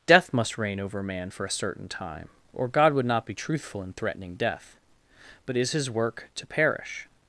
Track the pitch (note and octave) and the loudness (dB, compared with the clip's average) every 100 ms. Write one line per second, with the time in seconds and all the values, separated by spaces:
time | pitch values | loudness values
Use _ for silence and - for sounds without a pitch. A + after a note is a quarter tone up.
0 | - F3 - B2+ A2 - G#2+ G2 G2 G2+ | 10 8 8 0 0 -2 -2 -2 -4 -4
1 | G2 F#2 F2+ - G2 - G#2 - G2 - | -4 -4 -6 -6 -6 -4 -4 -6 -12 -10
2 | F2+ D#2 E2 _ _ - B2 D3+ D#3 C#3 | -10 -10 -14 _ _ -6 0 6 6 6
3 | B2 A#2 - G2+ - D#3 - G2+ F#2+ - | 2 0 -2 -10 -4 -4 -4 -8 -8 -4
4 | G#2+ - F#2 F2+ A#2 D#2+ - - _ _ | -6 -4 -10 -2 -2 -2 -12 -20 _ _
5 | _ - - - - B2 B2 D#3 C3 A2 | _ -20 -20 -14 -2 0 2 0 -2 0
6 | A2+ - - - - - D3+ - - - | -2 -4 -14 -14 -6 0 0 0 -8 -12
7 | - _ | -14 _